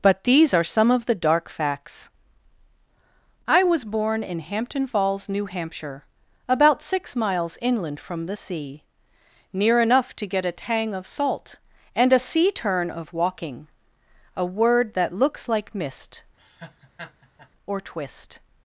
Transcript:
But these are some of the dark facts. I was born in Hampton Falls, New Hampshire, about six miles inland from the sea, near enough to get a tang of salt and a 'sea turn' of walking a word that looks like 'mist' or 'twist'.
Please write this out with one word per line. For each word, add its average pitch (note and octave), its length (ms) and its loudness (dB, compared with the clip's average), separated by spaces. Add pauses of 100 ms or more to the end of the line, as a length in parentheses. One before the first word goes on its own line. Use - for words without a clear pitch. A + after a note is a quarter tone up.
But F#3+ 220 4
these C#4+ 300 6
are E3+ 100 4
some A3 260 2
of B3 160 2
the A3+ 100 2
dark E3 340 0
facts. - 600 -6 (1400)
I D#4 160 4
was E4+ 220 2
born A3 380 -2
in E3+ 160 -4
Hampton A3 480 -4
Falls, G3 420 0
New G3+ 180 -2
Hampshire, D#3+ 600 -8 (420)
about C#4 340 4
six - 340 -4
miles F#3 460 0
inland G3 380 0
from E3 260 -6
the G3 120 -6
sea, D3+ 480 -8 (680)
near A3 280 4
enough A#3+ 360 2
to G3+ 120 -6
get F#3 180 -2
a F3 60 0
tang A3 420 -4
of F#3 140 -8
salt - 500 -4 (380)
and B3 180 4
a B3+ 60 6
'sea E4+ 320 2
turn' F#3 400 -2
of D#3+ 200 -10
walking E3 560 -4 (680)
a F3+ 100 0
word A3+ 480 0
that F3+ 220 0
looks B3 340 0
like A3 260 -2
'mist' - 500 -10 (1400)
or G3+ 140 -4
'twist'. - 640 -10 (240)